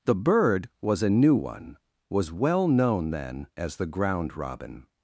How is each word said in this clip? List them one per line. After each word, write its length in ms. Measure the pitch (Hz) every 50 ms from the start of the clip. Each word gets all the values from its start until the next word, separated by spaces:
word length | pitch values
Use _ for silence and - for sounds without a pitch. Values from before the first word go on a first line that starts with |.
| _
The 100 | 127 113
bird 540 | 92 107 160 214 233 202 123 101 95 87 - _ _
was 220 | - 104 104 87 110
a 60 | 101
new 260 | 101 117 135 156 147
one, 420 | 101 69 62 53 - - - 76 _ _ _ _ _ _ _
was 240 | 98 101 92 78
well 360 | 82 87 120 151 175 185 190 170
known 420 | 135 123 127 123 110 92 80 80
then 380 | 80 76 67 64 64 69 71 _ _
as 200 | 80 85 80 -
the 100 | - 95
ground 500 | 82 78 92 101 98 95 87 82 76 -
robin. 500 | 78 71 65 64 62 62 60 60 58 60 _ _ _